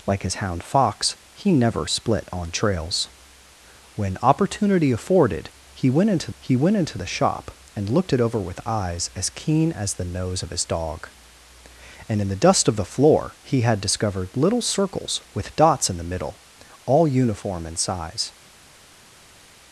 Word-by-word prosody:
Like 100 0 -1
his 95 -1 -2
hound 90 -4 -6
Fox, - - +2 0.2
he 200 - 0
never 120 -8 +2
split - - -1
on 90 -2 -8
trails. 90 -2 -1 0.9
When 95 -3 -4
opportunity 185 0 +3
afforded 185 - +2 0.2
he 135 - +1
went 170 - +4
into 170 -8 -1
he 130 - 0
went 170 - +3
into 170 -8 -2
the - - -8
shop - - -2 0.2
and 100 0 -5
looked 175 +3 +1
it 125 - +3
over 115 -1 0
with 90 -1 -8
eyes 90 -6 -3
as 95 -1 -1
keen 160 +1 0
as 100 - -4
the 90 - -7
nose 90 +1 -5
of - - -11
his 90 0 0
dog. 80 -1 -6 1.0
And 105 -2 -1
in 100 - -2
the 95 - -3
dust 185 - +6
of - - +3
the 105 -4 -3
floor 145 +9 +3
he 135 -4 0
had 115 -3 +2
discovered 95 -2 -1
little 195 - +2
circles 200 -4 -1
with - - -8
dots - - +5
in 95 - -5
the 85 - -9
middle, 90 +1 -8 0.5
all 150 +6 +5
uniform 105 - -1
in 80 0 -12
size. 90 -4 -3
105 Hz, 165 wpm, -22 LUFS, 90-150 Hz, 1.0 s, dust